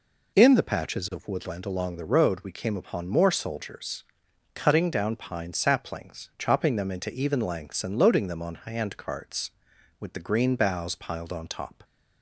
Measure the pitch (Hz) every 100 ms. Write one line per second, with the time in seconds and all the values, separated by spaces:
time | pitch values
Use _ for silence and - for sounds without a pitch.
0 | _ _ _ - 254 247 - 95 80 104
1 | 92 87 - 95 - 87 98 92 90 82
2 | 85 139 139 90 98 - 113 101 - 90
3 | 87 120 190 - - 73 - - - -
4 | _ _ _ _ _ - 156 151 175 120
5 | 104 113 - 87 85 - - 135 - 80
6 | - - - - - 135 156 113 98 92
7 | - 127 139 139 98 85 76 - 92 107
8 | 196 190 95 82 85 82 - 113 104 -
9 | - 71 - - - _ _ _ _ _
10 | 98 87 87 110 127 123 101 90 85 -
11 | - 85 85 87 82 - 71 _ - _
12 | _ _